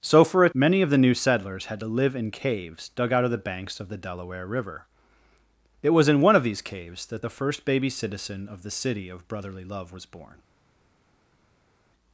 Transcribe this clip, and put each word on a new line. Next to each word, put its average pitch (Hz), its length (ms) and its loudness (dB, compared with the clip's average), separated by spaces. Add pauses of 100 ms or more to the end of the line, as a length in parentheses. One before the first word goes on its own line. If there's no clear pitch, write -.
So 156 200 8
for 180 200 4
a 175 100 6
many 165 300 4
of 147 80 0
the 143 80 4
new 127 160 6
settlers 98 520 -2
had 110 140 -8
to 110 60 -8
live 131 300 0
in 110 160 -4
caves 92 640 -6
dug 123 160 -2
out 123 120 2
of 123 60 0
the 117 80 -4
banks 92 400 -10
of 98 100 -12
the 104 80 -10
Delaware 90 500 -10
River. 98 400 -8 (960)
It 147 100 2
was 160 180 6
in 143 120 6
one 202 140 8
of 156 80 6
these 107 180 -2
caves 87 460 -12
that 113 160 -10
the 117 80 -8
first - 380 -6
baby 135 240 0
citizen 101 600 -8
of 98 120 -16
the 104 80 -12
city 101 400 -6
of 90 180 -18
brotherly 95 380 -10
love 92 260 -12
was 92 140 -16
born. - 300 -20 (1800)